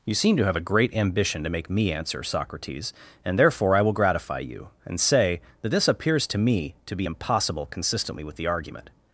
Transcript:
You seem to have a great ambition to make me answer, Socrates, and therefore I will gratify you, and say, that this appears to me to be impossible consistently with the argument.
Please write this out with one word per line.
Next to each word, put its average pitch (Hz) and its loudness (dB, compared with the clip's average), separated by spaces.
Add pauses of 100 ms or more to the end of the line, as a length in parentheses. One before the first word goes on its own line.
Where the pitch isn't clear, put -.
You 107 -2
seem 214 4
to 110 4
have 92 0
a 82 -2
great 107 2
ambition 98 0
to 80 -4
make 82 -4
me 98 0
answer, 78 -6
Socrates, 76 -6 (320)
and 92 0
therefore 113 4
I 101 6
will 107 4
gratify 92 0
you, 60 -12 (140)
and - -6
say, 98 2 (200)
that 113 -4
this 180 0
appears 156 0
to - -2
me 107 2 (140)
to - -6
be 92 -2
impossible 85 -2
consistently - -6
with 76 -12
the 82 -2
argument. 85 -4 (220)